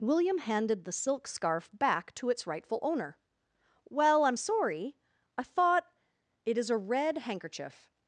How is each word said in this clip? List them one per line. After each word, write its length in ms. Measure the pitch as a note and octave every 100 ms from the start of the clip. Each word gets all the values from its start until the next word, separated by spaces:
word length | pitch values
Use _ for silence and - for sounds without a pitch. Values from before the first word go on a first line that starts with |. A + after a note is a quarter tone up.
William 380 | A3 D#4+ F4 F#4+
handed 440 | A3 G#3+ A3 G#3+
the 80 | F3
silk 380 | - C4+ C4+ -
scarf 420 | - E3+ E3 -
back 420 | G#3 C#4 E3+ - -
to 140 | A#3+
its 160 | A#3+ -
rightful 340 | D#3 - A3
owner. 360 | D4 D#4+ D3+ - _ _ _ _ _ _ -
"Well, 360 | C4+ D4+ D4+
I'm 140 | C#4+ A#3+
sorry. 600 | - A4 C4 D#3 A3+ - _ _ _ -
I 60 |
thought 440 | C4 - F4 F4 - _ _ _ _ _ -
it 100 | A#3
is 140 | A3+
a 60 | A3+
red 420 | G3 B3+ D#4 D#4
handkerchief. 720 | A#3+ F#3+ D#3+ - C#3+ - _ _